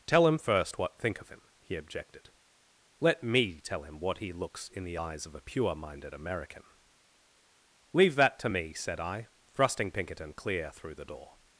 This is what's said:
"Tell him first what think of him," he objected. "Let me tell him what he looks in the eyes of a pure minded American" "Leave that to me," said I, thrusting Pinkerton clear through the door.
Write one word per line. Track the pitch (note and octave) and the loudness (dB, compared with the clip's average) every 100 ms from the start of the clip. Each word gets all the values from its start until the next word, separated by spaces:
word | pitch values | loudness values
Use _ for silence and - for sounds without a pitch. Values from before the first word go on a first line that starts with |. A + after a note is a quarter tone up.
"Tell | - D#3+ E3 | 6 6 8
him | D#3 | 4
first | - G2 F2 - | 4 4 4 -2
what | F2+ - | -4 0
think | A#2 F#2+ | -4 -4
of | - | -12
him," | - _ _ | -20 _ _
he | - E2+ | -8 -8
objected. | D2 E2 - - - _ _ _ _ _ _ _ | -6 -10 -10 -18 -20 _ _ _ _ _ _ _
"Let | D#3+ - | 2 2
me | A#2+ B2 A2 D#2+ | 4 4 4 -2
tell | - F2+ | -6 -6
him | D2 D2+ | -6 -4
what | F2+ F2+ | -2 -2
he | G2 | -6
looks | F2 F2 - - | -4 -6 -6 -12
in | G2 | -8
the | F2+ | -6
eyes | E2+ E2 D#2 | -4 -4 -6
of | D#2+ | -10
a | D2+ | -12
pure | - C3+ G#2+ | -6 0 0
minded | D#2+ D2+ C#2+ C#2+ | 0 -8 -10 -12
American" | C#2+ D#2+ F2+ C#2 - - - _ _ _ _ _ _ _ _ _ _ _ | -10 -6 -6 -6 -16 -20 -20 _ _ _ _ _ _ _ _ _ _ _
"Leave | D#3+ F#3+ | 6 6
that | C#3 C3+ - | 8 4 4
to | A#2+ | -2
me," | F#2+ D#2+ | -2 -4
said | D#2 - E2 | -6 -6 -4
I, | E2 G2+ A#2 _ _ | -4 -6 -10 _ _
thrusting | - C3+ - G2+ | 2 2 2 -2
Pinkerton | G#2 F2 F#2 D#2 | -2 -6 -8 -12
clear | - A2 F#2 D2+ | -8 -4 -4 -4
through | - E2 D2 | -10 -14 -12
the | C#2+ | -12
door. | D2 - - _ | -14 -16 -20 _